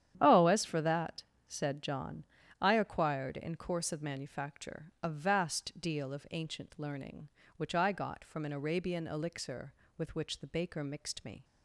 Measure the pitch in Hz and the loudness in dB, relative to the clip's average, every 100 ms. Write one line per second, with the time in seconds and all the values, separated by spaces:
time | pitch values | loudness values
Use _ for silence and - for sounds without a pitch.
0 | _ - 294 208 170 214 - 165 156 165 | _ 6 10 10 10 6 2 0 2 2
1 | 165 - - _ _ - 147 143 - 135 | 0 -8 -20 _ _ -4 -2 -2 -4 -4
2 | - 160 - - - - 190 220 202 - | -4 -8 -14 -20 -20 0 4 4 2 2
3 | 156 139 135 139 - 165 - 175 165 156 | 2 2 -2 -6 -6 -8 -4 -2 -2 -4
4 | 147 135 143 - 143 - - - 156 _ | -6 -6 -8 -6 -8 -8 -14 -12 -16 _
5 | 170 151 170 202 165 - - - 170 147 | -6 -2 2 2 2 -4 -6 -6 -4 -2
6 | 135 143 - 165 156 - - - 147 143 | -4 -6 -6 -6 -6 -8 -12 -8 -6 -6
7 | - - 151 _ - - 156 170 190 185 | -8 -12 -16 _ -20 -8 -2 2 2 2
8 | 135 - - 160 147 143 151 175 180 175 | -4 -6 -10 -6 -4 -2 0 0 0 -4
9 | 165 151 170 - - 127 139 - _ - | -4 -4 -4 -6 -8 -8 -10 -16 _ -8
10 | 160 160 151 - 143 160 175 165 143 147 | -6 -4 -6 -6 -4 -4 -4 -4 -6 -6
11 | - - 127 - - _ | -8 -10 -10 -16 -18 _